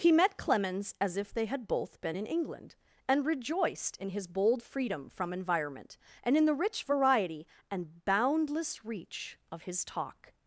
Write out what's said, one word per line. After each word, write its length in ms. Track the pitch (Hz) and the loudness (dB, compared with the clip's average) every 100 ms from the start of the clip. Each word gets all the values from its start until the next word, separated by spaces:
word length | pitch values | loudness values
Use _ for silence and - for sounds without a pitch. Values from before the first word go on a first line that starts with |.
He 100 | 339 | 6
met 240 | 320 392 | 6 4
Clemens 600 | - - 208 190 190 202 - | 0 0 0 0 -4 -6 -2
as 160 | 196 | -2
if 160 | 180 202 | -2 -4
they 140 | 233 | -4
had 220 | 220 269 214 | -4 -4 -2
both 340 | 143 180 - | -2 -2 -6
been 160 | 165 | -4
in 100 | 170 | -4
England, 520 | 220 339 247 143 - - _ _ - | -2 -2 -2 -8 -14 -20 _ _ 0
and 160 | 277 | 2
rejoiced 720 | 277 294 233 339 262 127 - - | 2 -2 -2 0 0 -2 -10 -8
in 140 | 196 | -6
his 160 | 190 175 | -6 -4
bold 360 | 175 202 240 | 2 2 2
freedom 460 | - 269 247 156 135 | -2 -4 -2 -4 -8
from 240 | - 175 | -6 -4
environment, 640 | 180 180 170 147 131 - - _ - | -4 0 0 0 -8 -16 -20 _ -4
and 140 | - 294 | 2 6
in 80 | |
the 100 | 311 | 6
rich 300 | 277 403 - | 4 0 -2
variety 600 | - 285 262 254 180 156 - _ _ | -2 4 4 4 2 -6 -12 _ _
and 360 | 190 160 170 | -6 -6 -6
boundless 800 | - 196 247 320 294 294 320 - | 0 2 4 2 0 -2 -4 -8
reach 520 | 214 214 - - - - _ | -8 -8 -8 -12 -12 -14 _
of 120 | 170 | -10
his 220 | - 180 | -8 -8
talk. 500 | - - 139 - - _ | -6 -6 -6 -10 -20 _